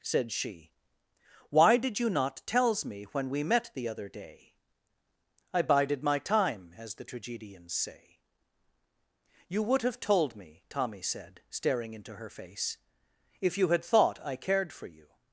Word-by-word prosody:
said 115 Hz, -3 st, 0 dB
she. 80 Hz, -8 st, -5 dB, 0.8 s
"Why 160 Hz, +10 st, +8 dB
did 245 Hz, -3 st, -2 dB
you 235 Hz, -1 st, +2 dB
not 135 Hz, -8 st, -1 dB
tells 240 Hz, -3 st, +3 dB
me 100 Hz, 0 st, -8 dB
when 135 Hz, +5 st, -4 dB
we 145 Hz, +2 st, -1 dB
met 235 Hz, +7 st, +2 dB
the 125 Hz, -3 st, -4 dB
other 110 Hz, -3 st, -7 dB
day?" -, -, -15 dB, 1.0 s
"I 180 Hz, -, +4 dB
bided 140 Hz, -3 st, +3 dB
my 145 Hz, -1 st, +2 dB
time, 140 Hz, -, 0 dB
as 110 Hz, -1 st, -8 dB
the -, -, -11 dB
tragedians 105 Hz, -7 st, -10 dB
say." -, -, -4 dB, 1.3 s
"You 200 Hz, +4 st, -1 dB
would 260 Hz, +4 st, +2 dB
have 245 Hz, -1 st, -1 dB
told 170 Hz, -, +2 dB
me," 85 Hz, -6 st, -18 dB
Tommy 120 Hz, -8 st, -3 dB
said, -, -, -5 dB
staring 120 Hz, -3 st, -1 dB
into 105 Hz, -3 st, -12 dB
her -, -, -11 dB
face, -, -, -5 dB, 0.6 s
"if 185 Hz, 0 st, +1 dB
you 190 Hz, -3 st, +3 dB
had 170 Hz, 0 st, +3 dB
thought 210 Hz, +5 st, +5 dB
I 135 Hz, -3 st, -5 dB
cared 190 Hz, -2 st, 0 dB
for -, -, -11 dB
you. 80 Hz, -2 st, -22 dB
140 Hz, 160 wpm, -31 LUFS, -, 1.3 s, Why